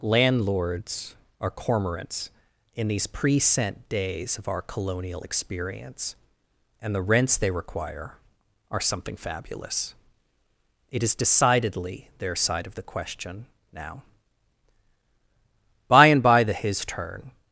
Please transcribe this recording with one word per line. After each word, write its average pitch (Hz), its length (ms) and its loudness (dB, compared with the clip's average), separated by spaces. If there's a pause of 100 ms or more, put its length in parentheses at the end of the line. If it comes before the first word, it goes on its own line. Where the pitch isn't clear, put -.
Landlords 104 1080 0 (260)
are - 120 -4
cormorants 95 800 -4 (420)
in 113 140 -4
these 104 180 0
pre 143 320 0
sent 110 500 2
days 92 520 -4
of 101 80 -10
our 92 160 -4
colonial 92 580 -6
experience, 101 920 -8 (680)
and 107 140 -4
the 95 80 -2
rents 113 340 4
they 101 140 0
require 80 640 -8 (560)
are 101 100 -4
something 98 360 -4
fabulous. - 800 -8 (960)
It 120 100 -4
is 113 140 0
decidedly' 113 1000 2
their 90 180 -4
side 87 320 -2
of 101 80 -14
the 107 60 -10
question' - 640 -10 (260)
now, 78 320 -14 (1800)
'By 139 180 10
and 147 160 6
by 120 220 8
the 104 100 0
his - 300 -4
turn. 92 480 -10 (200)